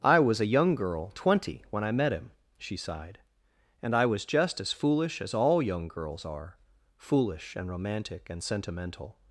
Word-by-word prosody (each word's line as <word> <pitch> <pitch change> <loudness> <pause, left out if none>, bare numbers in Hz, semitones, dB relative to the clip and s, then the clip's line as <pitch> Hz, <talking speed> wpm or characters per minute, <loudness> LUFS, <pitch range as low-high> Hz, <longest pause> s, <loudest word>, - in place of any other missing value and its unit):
"I 170 - +9
was 115 -7 +4
a - - +4
young 145 +10 +5
girl 90 - -3
twenty 195 - +1
when 105 0 -3
I 105 - 0
met 140 +5 +3
him," - - -6 0.3
she - - -8
sighed, 80 0 -9 0.6
"and 120 -1 -1
I 120 +1 +6
was 105 -4 -1
just 155 - +2
as 95 0 -3
foolish 150 +2 +1
as - - -6
all 170 -1 +5
young 90 -6 -3
girls 80 0 -9
are 80 +3 -10 0.4
foolish 115 - 0
and 90 0 -6
romantic 105 +4 -6
and 85 0 -9
sentimental. 90 -4 -6
105 Hz, 180 wpm, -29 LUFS, 90-145 Hz, 0.6 s, I